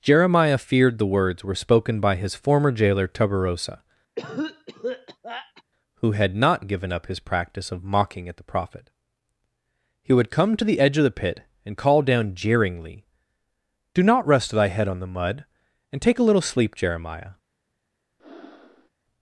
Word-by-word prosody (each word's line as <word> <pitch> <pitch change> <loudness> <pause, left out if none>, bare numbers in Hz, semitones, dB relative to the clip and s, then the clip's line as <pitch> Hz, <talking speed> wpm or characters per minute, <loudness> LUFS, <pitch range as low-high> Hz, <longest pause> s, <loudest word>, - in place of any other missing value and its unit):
Jeremiah 160 -1 +5
feared 130 -2 +2
the 105 - 0
words 95 -2 -1
were 95 0 -5
spoken 110 +4 +1
by 100 -1 +2
his 95 +1 -6
former 145 0 +2
jailer 100 -5 +1
Tuberosa, 95 -5 -3 2.2
who 115 -2 0
had 100 -2 0
not 100 -2 +2
given 95 -2 -6
up 85 -1 -6
his 95 -1 -8
practice 90 +2 -6
of 90 0 -10
mocking 100 -2 -2
at 85 0 -14
the - - -22
prophet. - - -8 1.1
He 130 - +2
would 120 -3 +3
come 195 +8 +2
to 230 - -2
the 220 - +1
edge 140 +1 +4
of 155 - +4
the 140 - +4
pit - - -6 0.2
and 105 0 -12
call 145 +5 +4
down 120 -8 0
jeeringly: 95 -3 -2 0.9
"Do 180 - +3
not 235 +3 +4
rest 140 -6 +3
thy 105 -2 +3
head 105 +3 -2
on 95 -2 -5
the 95 - -10
mud, 90 +10 -6 0.5
and 140 - -9
take 240 +2 +2
a - - +4
little 210 -4 +5
sleep, 125 -9 -1
Jeremiah." 85 +1 -6
105 Hz, 155 wpm, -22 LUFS, 95-140 Hz, 2.2 s, Jeremiah